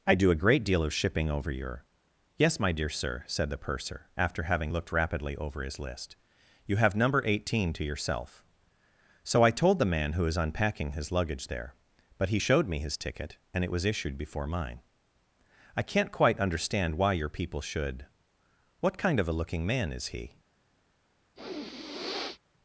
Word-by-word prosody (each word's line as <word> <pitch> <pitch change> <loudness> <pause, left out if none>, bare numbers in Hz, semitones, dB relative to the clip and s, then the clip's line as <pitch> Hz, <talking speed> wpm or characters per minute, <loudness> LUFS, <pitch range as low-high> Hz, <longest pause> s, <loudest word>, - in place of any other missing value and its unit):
I - - +9
do 95 -1 +6
a 80 - +1
great 120 +7 +6
deal 95 -5 +3
of 75 0 -1
shipping 80 0 +1
over 75 -1 -2
your," 65 -2 -8 0.5
"Yes, 160 +2 +4
my 95 - +3
dear 80 -2 -2
sir," - - -3
said - - -1
the - - -4
purser, - - -6
after - - 0
having 85 -2 0
looked 85 0 -5
rapidly 75 -3 0
over 75 -1 -7
his 65 - -7
list, 65 -4 -9 0.5
"you 100 - 0
have 105 -3 +5
number 130 +5 +4
eighteen 105 -4 +1
to - - -5
yourself." 75 0 -4 0.8
"So 120 - +5
I 115 - +10
told 175 - +5
the 95 - +3
man 75 -1 0
who 90 -2 +1
is 80 +2 0
unpacking 80 -1 -1
his 75 +1 -7
luggage 80 -7 -1
there; 65 +1 -8 0.4
but 95 0 0
he 105 -2 +2
showed 95 - +5
me 80 -3 -2
his 75 0 -3
ticket, - - -8
and 90 -1 0
it 90 - -3
was 90 +1 -1
issued 105 -10 -1
before 75 0 -6
mine. 75 -7 -5 0.9
I - - +2
can't 205 0 +1
quite 115 - +5
understand 85 -2 0
why 100 +2 +4
your 75 -4 -2
people 85 -4 -6
should," 70 -3 -5 0.7
"What - - +1
kind - - +2
of - - +2
a 80 - 0
looking 80 0 -3
man 100 - 0
is 65 - -5
he?" - - -10
80 Hz, 180 wpm, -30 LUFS, 75-100 Hz, 0.9 s, I